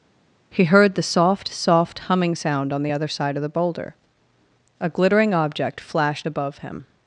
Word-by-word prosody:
He 195 Hz, -, +3 dB
heard 200 Hz, +2 st, +6 dB
the 170 Hz, -, 0 dB
soft 180 Hz, +4 st, +1 dB
soft 170 Hz, -2 st, +1 dB
humming 180 Hz, -2 st, 0 dB
sound 140 Hz, -4 st, -3 dB
on 140 Hz, -, -3 dB
the 150 Hz, 0 st, -2 dB
other 145 Hz, +1 st, -2 dB
side 145 Hz, -1 st, -4 dB
of 145 Hz, -, -4 dB
the 150 Hz, -, -3 dB
boulder. 170 Hz, +2 st, -4 dB, 0.9 s
A 175 Hz, -, -3 dB
glittering 205 Hz, +6 st, +3 dB
object 155 Hz, -2 st, -2 dB
flashed 150 Hz, -2 st, -2 dB
above 145 Hz, -2 st, -5 dB
him. -, -, -13 dB
165 Hz, 170 wpm, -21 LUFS, 150-180 Hz, 0.9 s, heard